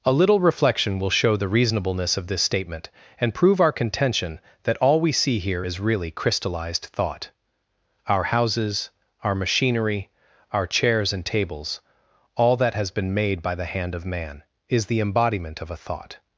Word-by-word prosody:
A 130 Hz, -, +4 dB
little 190 Hz, +9 st, +5 dB
reflection 160 Hz, -, +3 dB
will 95 Hz, 0 st, -2 dB
show 110 Hz, +3 st, +4 dB
the 100 Hz, -1 st, -3 dB
reasonableness 95 Hz, -6 st, +1 dB
of 95 Hz, -, -5 dB
this 95 Hz, -1 st, -1 dB
statement 85 Hz, -4 st, -1 dB, 0.3 s
and 120 Hz, -3 st, 0 dB
prove 190 Hz, +1 st, +5 dB
our 160 Hz, -, +6 dB
contention 115 Hz, -, -1 dB, 0.2 s
that 115 Hz, -, 0 dB
all 140 Hz, +5 st, +5 dB
we 165 Hz, -1 st, +2 dB
see 130 Hz, -3 st, +2 dB
here 95 Hz, -2 st, -3 dB
is 90 Hz, +1 st, -5 dB
really 105 Hz, -6 st, -1 dB
crystallized 85 Hz, +1 st, -2 dB
thought. -, -, -5 dB, 0.8 s
Our -, -, +2 dB
houses, 115 Hz, -3 st, 0 dB, 0.3 s
our 100 Hz, -1 st, 0 dB
machinery, 105 Hz, +1 st, +1 dB, 0.4 s
our -, -, 0 dB
chairs 110 Hz, -5 st, +2 dB
and 90 Hz, -3 st, -6 dB
tables, 85 Hz, -6 st, -3 dB, 0.6 s
all 120 Hz, +1 st, +5 dB
that 120 Hz, -4 st, +1 dB
has 100 Hz, -3 st, -2 dB
been 95 Hz, -1 st, -3 dB
made 100 Hz, -4 st, -1 dB
by 90 Hz, 0 st, -3 dB
the 90 Hz, -, -5 dB
hand 90 Hz, +1 st, -5 dB
of 85 Hz, 0 st, -8 dB
man 80 Hz, -5 st, -7 dB, 0.3 s
is 115 Hz, -6 st, +1 dB
the 115 Hz, 0 st, 0 dB
embodiment 105 Hz, -6 st, 0 dB
of 80 Hz, -, -10 dB
a 85 Hz, -, -8 dB
thought. -, -, -10 dB
100 Hz, 170 wpm, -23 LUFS, 90-115 Hz, 0.8 s, our